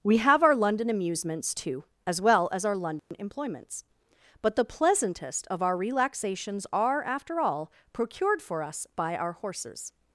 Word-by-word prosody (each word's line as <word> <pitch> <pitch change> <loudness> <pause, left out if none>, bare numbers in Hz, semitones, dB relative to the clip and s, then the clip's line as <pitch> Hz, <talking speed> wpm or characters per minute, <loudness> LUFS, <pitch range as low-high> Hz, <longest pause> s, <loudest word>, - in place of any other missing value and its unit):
We 215 +2 +6
have 280 +7 +7
our 310 -3 +9
London 215 0 +1
amusements, 170 -6 -1
too, 130 +3 -5 0.2
as 180 +1 0
well 215 -5 +6
as 190 - -2
our 205 -1 +1
London 165 -2 -7
employments. 205 +9 -8 0.6
But 220 -1 +1
the 250 - +4
pleasantest 280 - +1
of 185 -1 -4
our 180 0 +2
relaxations 205 -3 -2
are, 260 +8 +2
after 285 +6 -3
all, 155 - -1 0.2
procured 375 - 0
for 160 -4 -5
us 150 0 -6
by 170 0 -2
our 170 0 -3
horses. 185 +1 -9
205 Hz, 160 wpm, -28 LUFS, 175-250 Hz, 0.6 s, our